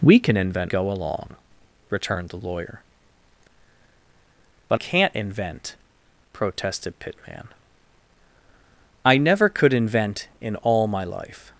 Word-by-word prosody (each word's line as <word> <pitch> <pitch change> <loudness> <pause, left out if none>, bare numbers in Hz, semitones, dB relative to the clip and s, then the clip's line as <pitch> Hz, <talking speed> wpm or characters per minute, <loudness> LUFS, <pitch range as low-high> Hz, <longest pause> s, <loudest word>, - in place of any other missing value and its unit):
'We 175 +8 +10
can 120 - +2
invent 90 -2 -2
go 95 +2 -1
along,' 95 -2 -7 0.5
returned 90 -1 -3
the 90 - -13
lawyer. 90 -1 -9 1.9
'But - - +1
can't 185 +2 +3
invent,' 100 -5 -7 0.6
protested - - -5
Pitman. - - -15 1.6
'I 130 +1 +8
never 195 +8 +5
could 145 -7 +4
invent 110 -3 0
in 110 -2 -6
all 110 -1 +2
my 95 -2 -3
life. 85 - -12
105 Hz, 110 wpm, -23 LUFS, 95-130 Hz, 1.9 s, We